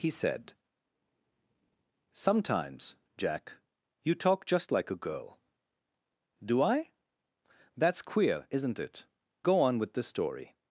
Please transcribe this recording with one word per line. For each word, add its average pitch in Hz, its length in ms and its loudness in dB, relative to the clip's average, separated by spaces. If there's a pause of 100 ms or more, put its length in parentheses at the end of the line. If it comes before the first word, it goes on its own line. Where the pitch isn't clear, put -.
He 165 80 0
said: - 440 -2 (1600)
"Sometimes, 95 840 0 (220)
Jack, 78 420 -4 (420)
you 165 140 2
talk 190 320 2
just - 260 0
like 95 180 0
a 95 60 -2
girl." 69 400 -8 (1040)
"Do 117 200 2
I? 254 300 0 (840)
That's 170 240 0
queer, 98 500 0
isn't 135 300 -2
it? - 240 -10 (380)
Go 95 200 4
on 127 160 2
with 107 160 -2
the 120 100 -2
story." 67 520 -6 (160)